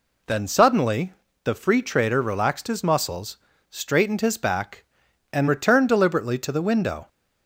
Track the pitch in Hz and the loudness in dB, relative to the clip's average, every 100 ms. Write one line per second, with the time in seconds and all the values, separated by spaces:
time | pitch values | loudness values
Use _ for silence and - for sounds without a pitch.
0 | _ _ - 110 101 - 247 240 120 110 | _ _ -6 -4 -2 4 6 6 0 -2
1 | 185 _ _ _ - 110 - 247 240 139 | -4 _ _ _ -6 -2 0 0 0 0
2 | 113 127 117 98 113 - - 220 170 151 | 2 0 -2 0 -2 -2 -8 -4 0 0
3 | - 90 104 - _ _ _ - - 143 | -2 -8 -12 -18 _ _ _ -14 0 0
4 | 208 214 226 214 107 92 104 - _ _ | 2 0 -2 -2 -2 -2 -6 -14 _ _
5 | _ _ _ 143 143 139 - 254 254 220 | _ _ _ -2 0 0 2 4 4 2
6 | 185 156 117 127 - 143 180 226 135 78 | 2 0 -4 -4 -4 -4 -2 0 -2 -6
7 | - _ _ _ | -14 _ _ _